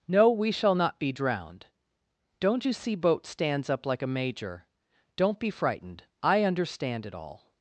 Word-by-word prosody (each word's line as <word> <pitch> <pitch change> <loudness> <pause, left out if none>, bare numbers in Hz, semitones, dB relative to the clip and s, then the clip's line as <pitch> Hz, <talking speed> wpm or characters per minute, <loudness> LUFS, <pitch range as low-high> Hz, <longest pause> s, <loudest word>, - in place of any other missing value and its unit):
"No, 205 +6 +8
we 220 -2 +1
shall 200 -2 +3
not 170 -2 +1
be 145 -3 -1
drowned. 110 -10 -4 0.7
Don't 225 +8 +1
you 265 -2 +1
see 225 0 -4
boat 170 -4 +2
stands 145 -4 -2
up 135 +1 -2
like 130 0 -2
a - - -1
major? 115 -9 -5 0.5
Don't 195 +3 +2
be 225 -3 -2
frightened. 90 - -4 0.2
I 200 +3 +5
understand 150 - -2
it 100 - -12
all." 80 -3 -15
150 Hz, 175 wpm, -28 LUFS, 120-200 Hz, 0.7 s, No